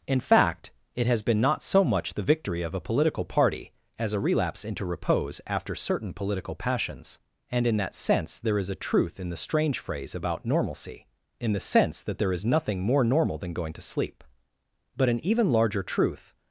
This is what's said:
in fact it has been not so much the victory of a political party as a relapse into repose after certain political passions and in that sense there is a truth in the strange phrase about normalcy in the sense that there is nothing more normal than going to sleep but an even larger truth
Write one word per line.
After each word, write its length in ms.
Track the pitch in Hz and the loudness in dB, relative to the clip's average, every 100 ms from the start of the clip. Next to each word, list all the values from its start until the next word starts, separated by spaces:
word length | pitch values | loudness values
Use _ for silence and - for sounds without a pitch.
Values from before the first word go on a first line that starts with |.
| - | 0
in 120 | 131 | -2
fact 520 | - 196 92 82 - _ _ | 4 4 4 -2 -16 _ _
it 100 | - | -2
has 160 | 120 117 | 2 2
been 180 | 113 107 | 2 2
not 220 | 127 - | 2 2
so 220 | - 196 | 2 4
much 320 | 170 95 - | 4 2 0
the 80 | - | -4
victory 400 | 98 156 - 85 | 0 0 0 -2
of 100 | 85 | -2
a 80 | 90 | -4
political 420 | - 117 160 113 | -2 0 0 0
party 480 | 87 - 120 64 58 _ _ - | -2 2 2 0 -12 _ _ -6
as 140 | 110 | -2
a 60 | 104 | 0
relapse 460 | 135 147 87 - | 0 0 0 -2
into 200 | 107 107 | -6 -4
repose 540 | 92 85 - 127 71 - | -4 -4 0 0 0 -6
after 300 | - 101 - | -4 -4 -4
certain 380 | 87 - 185 107 | -6 -2 -2 -4
political 420 | - 101 95 - | -4 -4 -4 -4
passions 640 | 87 127 127 - 65 - - _ _ _ | -6 -4 -2 -4 -6 -8 -10 _ _ _
and 160 | 123 120 | 0 2
in 100 | 107 | 0
that 160 | 98 | 0
sense 460 | - - 156 82 - | 2 2 2 0 -4
there 180 | 113 104 | 0 0
is 140 | 92 | -2
a 100 | 98 | -6
truth 380 | - 214 90 - | 0 0 0 -4
in 100 | 90 | -6
the 80 | 85 | -4
strange 400 | - 151 156 - | -2 0 0 -2
phrase 380 | - 73 69 | -4 -6 -4
about 300 | 87 87 85 | -4 -2 -2
normalcy 600 | 113 156 104 - - 64 _ _ _ _ | 0 0 0 -4 -6 -8 _ _ _ _
in 140 | 117 | -2
the 60 | 101 | 2
sense 420 | - - 85 - | 4 4 4 -2
that 160 | - 95 | -6 -2
there 160 | 98 | 0
is 120 | 90 | 0
nothing 360 | 107 156 - 92 | 2 0 0 -2
more 220 | 98 139 | 0 2
normal 340 | 117 143 123 78 | 2 2 0 -2
than 160 | 90 | -4
going 200 | 87 80 | -4 -6
to 80 | 80 | -4
sleep 420 | - - 107 _ - _ _ _ _ _ _ - | -4 -2 -4 _ -20 _ _ _ _ _ _ 0
but 120 | 123 | 0
an 140 | 117 | 2
even 280 | 175 226 202 | 0 2 4
larger 320 | 113 113 101 | 4 2 0
truth 500 | 92 - 127 71 - _ _ | -2 0 0 0 -16 _ _